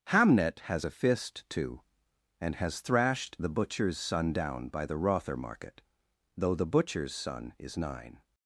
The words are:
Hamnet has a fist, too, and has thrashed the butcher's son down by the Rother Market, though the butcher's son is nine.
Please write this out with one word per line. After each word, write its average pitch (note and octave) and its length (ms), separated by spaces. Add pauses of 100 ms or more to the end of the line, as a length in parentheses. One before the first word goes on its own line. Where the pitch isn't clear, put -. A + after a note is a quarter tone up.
Hamnet C#3+ 540
has E2 240
a D#2 60
fist, - 600
too, B1+ 320 (580)
and E2 160
has E2+ 240
thrashed B2+ 600
the E2 100
butcher's G2 480
son E2 340
down C#2 360
by D2+ 180
the D2+ 120
Rother E2+ 400
Market, A#1 460 (540)
though F2+ 180
the E2+ 120
butcher's E2+ 480
son A#1+ 440
is - 180
nine. B1+ 440 (240)